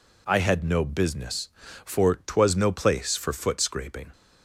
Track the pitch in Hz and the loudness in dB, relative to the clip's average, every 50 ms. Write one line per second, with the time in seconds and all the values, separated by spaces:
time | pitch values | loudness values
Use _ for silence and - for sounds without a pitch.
0 | _ _ _ _ _ 90 98 101 87 95 95 85 80 82 85 85 80 71 71 98 | _ _ _ _ _ 0 0 2 4 2 2 2 2 0 2 0 0 0 0 0
1 | 92 82 69 69 62 64 - - - - _ _ - - - - - - - - | 0 0 0 -6 -8 -8 -8 -10 -10 -12 _ _ -20 -20 -20 -20 -16 -6 0 4
2 | 95 92 90 - _ - - 110 107 101 90 95 104 104 92 - - 110 78 64 | 4 4 4 2 _ -2 4 4 4 4 4 2 2 0 0 2 2 2 2 2
3 | - - - - - 80 71 - - - - - - - - 67 65 - - - | -2 -6 -6 -4 -4 -6 -6 -2 -4 -4 -2 -2 -4 -4 -4 -10 -12 -10 -14 -14
4 | - 69 - _ _ _ _ _ | -16 -16 -20 _ _ _ _ _